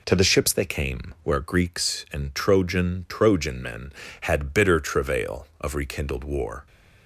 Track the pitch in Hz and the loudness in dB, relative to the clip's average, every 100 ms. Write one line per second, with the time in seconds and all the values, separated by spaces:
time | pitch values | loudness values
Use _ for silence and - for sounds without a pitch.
0 | - 90 95 - - - 101 - 69 64 | 2 4 6 4 2 -2 -2 -4 -4 -4
1 | - - - 71 - 90 87 - - - | -10 -8 -2 -2 0 0 0 -2 -4 -4
2 | - 73 69 - - 95 87 92 90 92 | -8 -6 -6 -2 2 4 4 0 0 -4
3 | 87 - 110 95 73 62 62 57 67 - | -8 2 4 4 0 -6 -10 -10 -14 -16
4 | - - - 78 71 98 98 82 - 73 | -18 -8 -2 0 2 4 6 4 2 -2
5 | 67 64 50 50 - _ 71 71 71 - | 0 -2 -2 -8 -14 _ -6 -4 -4 -6
6 | 69 67 71 71 55 55 - _ _ _ | -4 -6 -4 -4 -4 -6 -16 _ _ _